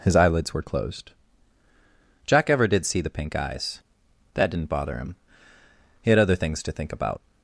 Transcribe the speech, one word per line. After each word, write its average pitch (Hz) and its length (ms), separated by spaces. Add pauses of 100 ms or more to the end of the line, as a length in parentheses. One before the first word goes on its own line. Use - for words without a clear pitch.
His 90 120
eyelids 82 380
were 78 80
closed. - 500 (1120)
Jack 147 240
ever 127 180
did 95 180
see - 160
the 78 80
pink 76 260
eyes. - 460 (520)
That 92 160
didn't 82 200
bother 71 280
him. 64 180 (880)
He 113 80
had 110 100
other 95 160
things 78 280
to - 80
think 76 200
about. - 300 (220)